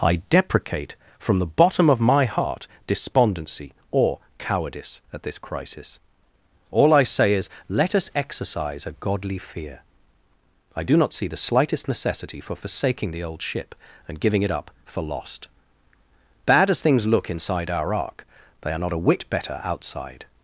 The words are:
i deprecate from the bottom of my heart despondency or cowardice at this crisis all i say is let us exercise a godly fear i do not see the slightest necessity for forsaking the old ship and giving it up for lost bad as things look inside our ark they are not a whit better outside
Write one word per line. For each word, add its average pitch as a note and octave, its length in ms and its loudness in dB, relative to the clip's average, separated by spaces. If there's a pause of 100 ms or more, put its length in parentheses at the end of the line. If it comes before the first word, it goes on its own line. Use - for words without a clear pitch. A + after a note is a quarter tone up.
i E2+ 140 4 (140)
deprecate F#2+ 640 0 (240)
from G2+ 180 2
the F2 140 0
bottom E3+ 380 4
of A#2+ 120 4
my C3 240 4
heart G2+ 400 -4 (220)
despondency E2 840 0 (200)
or A2+ 260 2 (220)
cowardice D#2+ 640 -4 (120)
at D#2+ 80 -10
this - 160 -8
crisis - 640 -12 (720)
all C#3 220 6
i C#3+ 100 6
say A2 300 2
is G2 160 0 (200)
let B2+ 240 0
us G3 220 0
exercise D#2 720 -4
a D#2 80 -10
godly G2 420 -4
fear D2+ 440 -10 (920)
i E2 80 -4
do B2+ 140 4
not D#3+ 160 2
see - 140 -4
the D2+ 100 -6
slightest C3+ 500 0
necessity - 540 -4
for - 140 -8
forsaking - 560 -2
the E2+ 120 -6
old E2 180 -8
ship - 340 -8 (320)
and D#2 120 -10
giving G#2 220 4
it G2+ 100 0
up D2+ 200 -6 (120)
for - 200 -6
lost - 440 -8 (960)
bad D#3+ 260 4
as F3 100 0
things C3 260 4
look G#2+ 240 2
inside E2+ 400 -4
our E2+ 240 -2
ark - 320 -6 (360)
they D#2 100 -4
are D#2+ 60 -4
not F2 160 -2
a E2 40 -2
whit G#2+ 300 0
better D2+ 340 -6
outside C2+ 640 -8 (180)